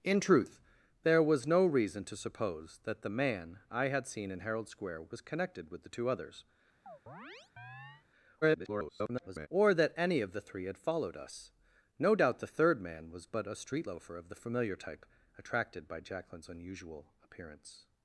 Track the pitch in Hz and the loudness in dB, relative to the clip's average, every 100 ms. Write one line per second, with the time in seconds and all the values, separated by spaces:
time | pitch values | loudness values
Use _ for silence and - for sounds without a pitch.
0 | 180 196 190 156 95 - _ _ _ _ | 4 2 6 6 6 -8 _ _ _ _
1 | 160 165 156 151 131 170 190 139 104 98 | 4 6 6 4 4 4 6 4 2 -2
2 | 92 104 - - 107 80 80 - - 104 | -8 -8 -8 -2 -2 -2 -10 -10 -8 -6
3 | 110 107 139 104 82 92 _ 117 135 139 | -4 0 0 0 -8 -16 _ -2 0 0
4 | 131 - 98 92 101 113 107 - 98 80 | -4 -6 -6 -6 -4 -4 -6 -8 -8 -6
5 | 82 - - 156 180 - 78 85 - - | -10 -12 -8 -4 -4 -6 -12 -14 -12 -2
6 | 120 110 78 - _ _ _ _ 784 587 | -2 -2 -4 -14 _ _ _ _ -20 -18
7 | - - 277 453 679 - - 131 131 139 | -16 -14 -14 -18 -18 -18 -14 -14 -16 -18
8 | _ _ _ _ 156 156 95 104 76 - | _ _ _ _ 2 2 -2 -4 -4 -6
9 | 107 123 - 90 76 185 208 170 156 - | -4 -4 -6 -10 -2 4 6 6 4 2
10 | 175 160 101 104 - 98 92 92 - 165 | 2 2 0 -4 -6 -6 -6 -4 -2 0
11 | 101 73 69 - - _ _ _ _ - | -2 -6 -14 -14 -18 _ _ _ _ 0
12 | 165 214 139 - 107 - 165 139 87 80 | 4 6 6 4 -6 4 4 4 -2 -10
13 | 82 87 - 113 98 107 - 147 170 85 | -12 -14 -6 -4 -4 -8 -6 -6 -4 -10
14 | - 87 87 - 120 120 113 92 - 76 | -10 -14 -12 -10 -4 0 0 -2 -8 -12
15 | - _ _ - - 120 107 90 76 82 | -16 _ _ -20 -4 -2 -2 -8 -8 -10
16 | - 92 - 85 80 85 87 92 87 76 | -6 -10 -8 -14 -12 -12 -10 -12 -12 -14
17 | 76 _ _ - 82 73 - - _ _ | -16 _ _ -16 -14 -14 -20 -20 _ _